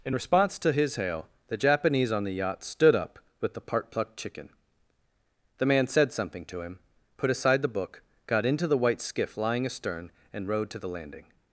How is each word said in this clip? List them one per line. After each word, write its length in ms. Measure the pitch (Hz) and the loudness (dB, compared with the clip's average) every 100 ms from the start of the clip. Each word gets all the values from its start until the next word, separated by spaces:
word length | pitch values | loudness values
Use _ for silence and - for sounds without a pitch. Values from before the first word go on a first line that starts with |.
In 120 | 135 | -2
response 440 | 127 - 180 196 - | -4 2 4 4 0
to 120 | 170 | 0
his 240 | 139 147 | 2 0
hail, 320 | - 92 82 - _ _ | -2 -4 -4 -8 _ _
the 80 | 110 | 0
Japanese 520 | 139 143 165 139 123 | 2 4 2 2 2
on 140 | 107 | 0
the 100 | 101 | -2
yacht 300 | 92 95 92 | -2 -4 -4
stood 320 | - - 156 | -12 6 6
up 240 | 117 80 - _ _ | 6 -2 -12 _ _
with 120 | 113 | -6
the 60 | - | -6
part 320 | - 117 - | -4 -4 -2
plucked 260 | 113 110 - | -6 -6 -8
chicken. 320 | - - 71 _ _ _ _ _ _ _ _ _ _ _ | -12 -12 -18 _ _ _ _ _ _ _ _ _ _ _
The 80 | |
man 220 | 135 135 127 | 2 4 4
said 260 | 156 143 | 2 2
something 320 | - 98 92 | 0 -6 -8
to 160 | 82 90 | -10 -10
him, 180 | 85 92 _ _ _ - | -10 -12 _ _ _ -4
put 120 | 131 | -2
aside 320 | 127 131 135 | 0 2 2
the 140 | 139 | 0
book, 260 | 101 92 - _ _ | -2 -6 -10 _ _
got 200 | - 110 | -2 0
into 200 | 117 147 | 0 0
the 120 | 165 139 | 0 2
white 240 | 120 117 | 2 0
skiff 360 | - - 98 - | -6 -4 -4 -2
lying 280 | 110 120 | -2 -2
astern, 460 | 127 - 104 85 87 _ _ | -4 -4 -6 -6 -10 _ _
and 140 | 104 95 | -10 -4
rowed 220 | 107 104 | -2 -4
to 100 | 110 | -6
the 100 | 95 | -8
landing. 360 | 87 78 78 73 _ _ | -8 -10 -16 -20 _ _